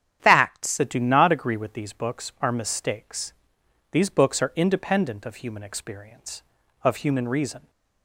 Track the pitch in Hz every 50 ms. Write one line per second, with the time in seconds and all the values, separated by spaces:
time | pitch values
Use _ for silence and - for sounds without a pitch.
0 | _ _ _ _ - 214 185 147 127 - _ _ - - - - 143 - - 131
1 | 120 123 131 143 160 175 165 131 - 123 113 107 107 104 _ 117 104 101 - _
2 | 117 113 - - - - _ _ - 127 120 120 107 - - - - 139 107 110
3 | _ _ - - - - _ _ _ _ _ _ _ _ _ _ _ _ - 156
4 | 196 190 _ - 139 131 - - 131 139 _ 165 165 190 190 190 - - 190 202
5 | 190 135 107 101 - 120 107 - - 120 107 104 104 101 - - - - 101 101
6 | 104 110 113 - _ - - - _ _ _ _ _ _ _ _ - 131 113 -
7 | - 151 135 131 120 120 127 147 151 120 - 131 _ _ _ _ _ _ _ _